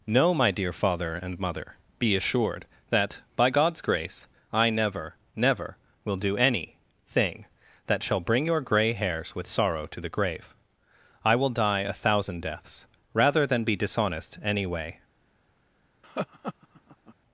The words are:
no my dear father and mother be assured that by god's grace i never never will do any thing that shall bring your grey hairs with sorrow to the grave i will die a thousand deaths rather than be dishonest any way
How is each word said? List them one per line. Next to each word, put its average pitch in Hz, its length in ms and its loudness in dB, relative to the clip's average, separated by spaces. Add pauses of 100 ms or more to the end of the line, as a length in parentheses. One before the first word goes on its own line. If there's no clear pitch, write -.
no 139 260 4
my 127 180 4
dear 90 220 -2
father 85 420 0
and 90 240 -8
mother 85 360 -6 (240)
be 107 160 2
assured 95 500 -2 (240)
that 101 320 0 (140)
by 120 140 4
god's 151 320 2
grace 85 460 -4 (260)
i 113 160 4
never 101 460 -2 (200)
never 110 420 0 (280)
will 101 120 -2
do 98 200 0
any 117 420 0 (280)
thing 101 380 -2 (420)
that 101 160 0
shall 98 160 0
bring 117 260 0
your 160 160 0
grey 110 320 2
hairs 90 420 -4
with 90 120 -6
sorrow 85 400 0
to - 140 -10
the 82 80 -6
grave 92 460 -4 (680)
i 110 120 6
will 131 160 2
die 104 300 0
a 98 120 -4
thousand 101 480 0
deaths - 460 -10 (260)
rather 139 320 4
than 123 180 0
be 107 120 0
dishonest 92 680 -2
any 101 240 0
way 82 340 -6 (2250)